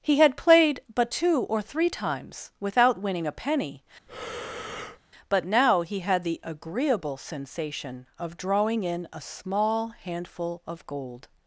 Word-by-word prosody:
He 295 -2 +3
had 300 -4 +8
played 325 -4 +7
but 240 -1 +2
two 330 +1 +2
or 220 0 0
three 315 +11 0
times, - - -6
without 230 +2 +4
winning 180 -5 -2
a 150 - -3
penny; 290 +1 -3 1.5
but 195 -4 +2
now 220 -2 +5
he 195 +4 -5
had 185 -1 +1
the 165 -1 -3
agreeable 165 - -2
sensation 140 -4 -8
of 170 0 -8
drawing 210 +3 +1
in 175 -1 -4
a 160 - -10
small 215 +7 -1
handful 175 -4 -7
of 170 +2 -10
gold. 130 -3 -9
195 Hz, 140 wpm, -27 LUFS, 170-240 Hz, 1.5 s, had